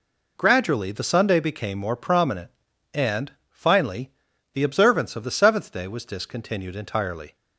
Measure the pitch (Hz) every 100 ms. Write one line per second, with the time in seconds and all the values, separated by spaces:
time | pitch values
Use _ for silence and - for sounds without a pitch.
0 | _ _ _ - 190 254 233 127 95 104
1 | - 175 202 175 156 - 107 98 101 120
2 | - 180 160 92 87 _ _ _ _ 147
3 | 123 104 143 _ _ _ 160 196 127 95
4 | 135 _ _ _ _ 135 139 139 220 190
5 | 113 117 113 - 208 220 - 95 92 117
6 | - 95 - 120 - 107 92 95 101 110
7 | 95 82 76 _ _